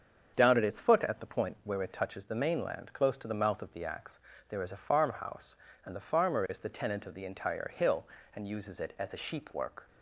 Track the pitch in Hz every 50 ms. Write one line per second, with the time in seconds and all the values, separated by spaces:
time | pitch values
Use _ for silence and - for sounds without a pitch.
0 | _ _ _ - _ _ - - 123 123 127 120 107 104 - - - - 233 -
1 | - - 107 - - - - 127 104 92 - - _ 104 101 98 95 92 - -
2 | 110 - - 101 98 - 110 117 135 160 170 139 95 92 87 87 - - _ -
3 | 139 135 135 - - 110 110 104 107 107 101 - 101 - - 85 85 80 78 -
4 | - - - - _ - - - _ _ 107 101 92 87 98 - - - - 151
5 | 156 135 - - - - - - - - - _ - - - _ - 98 92 98
6 | - - - 160 180 185 156 113 95 - 95 - - 104 - - 139 113 104 104
7 | - 95 78 95 95 92 95 - - 90 85 85 - - - - 175 151 92 82
8 | - - - - - - - 107 104 101 104 107 98 104 85 - 82 - - -
9 | 101 - - - - - - 151 - - - 76 64 - - - - _ _ _